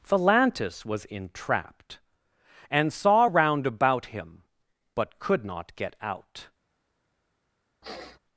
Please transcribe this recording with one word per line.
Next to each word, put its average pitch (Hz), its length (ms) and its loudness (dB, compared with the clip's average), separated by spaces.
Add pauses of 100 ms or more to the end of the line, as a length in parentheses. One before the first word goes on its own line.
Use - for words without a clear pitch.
Phalantus 196 800 2
was 107 200 -6
entrapped, - 920 -6 (680)
and 147 240 0
saw 214 320 4
round 156 440 2
about 127 400 0
him, 85 360 -14 (520)
but - 240 -6
could 165 260 -2
not 87 300 -10
get - 260 -6
out. - 480 -12 (1900)